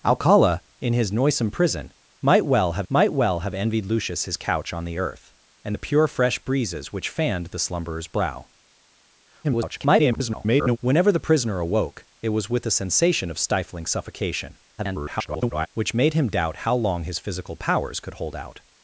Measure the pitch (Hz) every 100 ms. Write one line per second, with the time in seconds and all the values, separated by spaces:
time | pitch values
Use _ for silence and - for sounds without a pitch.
0 | - 127 151 196 101 85 _ _ 123 120
1 | 104 107 143 - 110 - 175 80 69 _
2 | _ _ 135 190 156 123 92 87 92 135
3 | 208 139 110 87 92 95 110 113 98 113
4 | - 90 - 85 - 82 78 85 85 85
5 | 87 - - _ _ _ - 104 - 147
6 | 156 - 123 - - 135 104 82 69 98
7 | - - 156 92 82 87 - 87 82 80
8 | 80 107 85 64 - _ _ _ _ _
9 | _ _ _ _ 151 117 87 - 143 196
10 | 143 117 117 107 107 131 127 120 123 147
11 | 185 170 - 156 113 95 85 107 78 -
12 | - _ 113 107 101 120 113 - 95 -
13 | 175 170 90 78 - 95 87 85 82 -
14 | - - 95 80 - - _ - 95 92
15 | 73 - - - 120 - 78 - 107 117
16 | 147 160 123 92 82 - 117 123 107 85
17 | 80 87 - 90 85 80 - 175 67 -
18 | - - 80 73 64 - _ _